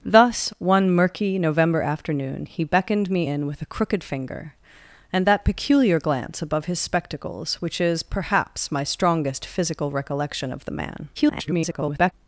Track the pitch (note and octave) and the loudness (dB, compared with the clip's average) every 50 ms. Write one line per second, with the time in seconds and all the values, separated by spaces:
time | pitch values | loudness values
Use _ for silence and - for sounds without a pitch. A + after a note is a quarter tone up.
0 | - - F#3 A3 A#3+ A#3+ A#3 - - - - _ - F3+ F#3+ F#3+ F#3+ F#3 F3+ F3 | -2 6 8 8 8 8 2 -4 -6 -8 -8 _ 2 4 4 4 6 4 4 4
1 | F3+ F3+ - - G#3 G3 F#3+ F#3 E3+ D#3 D3+ E3 D#3+ E3 E3 D#3+ - C#3+ D3 - | 4 2 0 -2 -2 -2 0 0 0 2 4 4 2 4 2 0 0 0 -2 -4
2 | - - D3+ C#3 C3+ C3+ C3+ C#3 D3 - - - D#3+ D3 - F#3 F#3 - G#3+ G#3 | -4 -4 -2 -2 -2 -4 -6 -8 -8 -8 -4 -6 -2 2 2 2 2 2 0 0
3 | G3+ F3+ F#3+ F3+ E3 C#3 C#3+ C#3+ D3 C#3+ D3 - D3+ _ - - A3 - - F3+ | 0 0 0 0 0 0 -2 -2 -4 -4 -6 -8 -10 _ -4 -4 -2 -2 -2 -4
4 | - - D3 C3+ C3 - - - - D#3 _ _ _ _ - - - - - - | -4 -6 -8 -8 -6 -8 -10 -10 -12 -14 _ _ _ _ -20 -20 -20 -20 -20 -20
5 | _ _ - F#3 F#3 G3+ G#3 G3+ - A3 F#3+ - - - C#4+ C#4+ C4 G#3 E3+ D#3 | _ _ 0 2 4 4 4 4 2 -2 -2 -2 2 4 4 6 6 6 4 2
6 | - D#3 C#3+ B2+ A2 - - - E3 D3+ D#3 D#3 D#3 - F3 E3 - - - F3 | 2 0 -2 0 -4 -6 -8 -8 -6 -4 -4 -4 -2 -4 -4 -4 -4 -2 -2 -4
7 | - - - - - - - F#2 - - - - F3+ E3 - - F3+ E3+ E3+ E3 | -4 -4 -12 -8 -8 -8 -8 -8 -6 -8 -6 -6 -6 -6 -2 0 0 0 0 -2
8 | - _ - G3+ F3 - G3+ F3+ - - _ - - - D3+ C#3 C#3+ - - - | -4 _ -6 -6 -2 0 0 0 0 -2 _ -10 -8 -4 -4 -4 -4 -4 -2 0
9 | F#3+ F3 E3 E3 D3 C#3 C3+ - - - - - F3 - D#3 - D3+ C#3+ C#3+ C#3 | 2 2 2 2 0 -2 -4 -6 -12 -6 -4 -4 -2 -2 -2 -4 -6 -4 -4 -6
10 | C#3 - C#3+ C#3+ D3 D3 - - D3 C3 B2+ C3+ - - - - - - - - | -4 -4 -4 -4 -4 -4 -4 -6 -6 -6 -6 -8 -8 -8 -8 -6 -8 -8 -10 -12
11 | D3+ - - - D4+ D4 - - - - F3 E3+ D#3 F3 - - D3 D3 D3 - | -14 -14 -2 2 2 2 2 0 -4 -2 -2 0 -2 -2 -4 -4 -4 -4 0 2
12 | F3 F3+ _ _ _ | 0 0 _ _ _